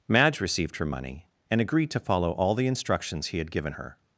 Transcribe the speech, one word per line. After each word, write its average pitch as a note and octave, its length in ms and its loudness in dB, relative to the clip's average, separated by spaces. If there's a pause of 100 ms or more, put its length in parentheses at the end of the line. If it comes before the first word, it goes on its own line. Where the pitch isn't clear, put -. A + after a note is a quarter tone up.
Madge C#3 340 4
received F2 360 -2
her E2 80 -2
money, C2 400 -6 (240)
and A2+ 120 2
agreed D#3 300 0
to - 80 -4
follow F2+ 320 2
all F#2+ 240 2
the B2+ 120 0
instructions F2 600 -2
he - 100 -6
had D#2+ 140 -4
given D2 220 -2
her. - 280 -12 (180)